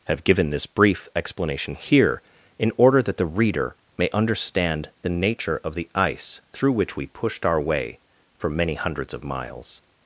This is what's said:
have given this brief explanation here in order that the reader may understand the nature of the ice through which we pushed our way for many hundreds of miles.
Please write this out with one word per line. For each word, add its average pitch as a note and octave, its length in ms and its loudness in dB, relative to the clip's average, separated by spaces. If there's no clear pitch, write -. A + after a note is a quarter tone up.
have E2 180 -2
given F2+ 260 4
this D2 160 -2
brief G2+ 500 2
explanation D#2 600 -4
here G2 460 4
in A2+ 180 2
order C3 240 6
that G2+ 160 -2
the G2 80 2
reader D#2+ 500 0
may F2 160 2
understand F#2 760 0
the - 80 -2
nature F2 540 -2
of D#2 120 -6
the E2 180 -4
ice - 480 -2
through C#3 180 0
which G#2 240 0
we C#2 100 -6
pushed - 400 -6
our E2 160 2
way C#2+ 380 -2
for E2+ 120 -4
many E2 240 0
hundreds D2 400 -4
of B1+ 100 -10
miles. B1 580 -10